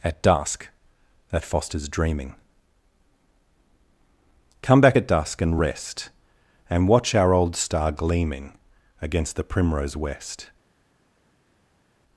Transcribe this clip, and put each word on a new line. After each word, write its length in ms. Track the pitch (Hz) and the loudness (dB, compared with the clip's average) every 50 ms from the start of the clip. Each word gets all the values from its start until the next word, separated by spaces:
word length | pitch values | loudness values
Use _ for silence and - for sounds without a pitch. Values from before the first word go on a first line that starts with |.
| - | -4
At 200 | 85 - _ - | -6 -6 _ 2
dusk, 460 | 104 87 76 71 - - - - - _ _ _ _ _ _ _ _ _ _ _ _ | 2 4 4 0 -6 -10 -12 -14 -20 _ _ _ _ _ _ _ _ _ _ _ _
that 140 | - 82 - | -6 -6 -4
fosters 440 | - - 78 - - - 78 73 | -2 -4 -4 -4 -4 -8 -8 -8
dreaming 460 | 71 - - 80 80 78 71 67 65 - _ _ _ _ _ _ _ _ _ _ _ _ _ _ _ _ _ _ _ _ _ _ _ _ _ _ _ _ _ _ _ _ _ _ _ _ _ _ _ _ _ _ _ _ _ - | -6 -4 -2 -2 0 -2 -4 -6 -10 -16 _ _ _ _ _ _ _ _ _ _ _ _ _ _ _ _ _ _ _ _ _ _ _ _ _ _ _ _ _ _ _ _ _ _ _ _ _ _ _ _ _ _ _ _ _ 2
Come 180 | - 131 139 | 4 6 8
back 160 | 135 135 - | 8 6 6
at 140 | 131 - - | 4 2 2
dusk 320 | 92 78 76 - - - | 0 0 0 -2 -4 -2
and 200 | 92 82 82 80 | -2 0 2 0
rest, 520 | 82 71 - - - - - - - - _ _ _ _ _ _ _ _ _ _ _ _ | 0 0 -2 -6 -14 -14 -14 -14 -16 -16 _ _ _ _ _ _ _ _ _ _ _ _
And 180 | 87 87 92 | 0 0 4
watch 280 | 95 113 120 117 - - | 4 4 4 4 2 2
our 180 | 107 92 92 | 4 4 4
old 240 | 90 90 87 87 85 | 4 4 2 0 -2
star 340 | - - - - 80 76 78 | -6 -6 -4 -2 -2 -2 -2
gleaming 600 | 76 73 80 82 87 87 85 78 69 67 69 69 - _ _ _ _ _ _ _ _ _ | -4 -2 -2 0 0 0 0 -2 -4 -8 -12 -18 -20 _ _ _ _ _ _ _ _ _
Against 360 | 80 76 80 85 80 - - | -8 -4 -2 -2 -4 -4 -6
the 60 | - | -8
primrose 540 | 76 _ - 98 90 82 78 71 71 71 71 | -8 _ 0 0 0 0 0 -2 -4 -6 -6
west. 540 | 76 76 71 69 - - - - - - - _ _ _ _ _ _ _ _ _ _ _ _ _ _ _ _ _ _ _ _ _ _ _ _ _ _ _ _ _ _ _ _ _ | -8 -8 -8 -8 -10 -14 -18 -16 -18 -20 -20 _ _ _ _ _ _ _ _ _ _ _ _ _ _ _ _ _ _ _ _ _ _ _ _ _ _ _ _ _ _ _ _ _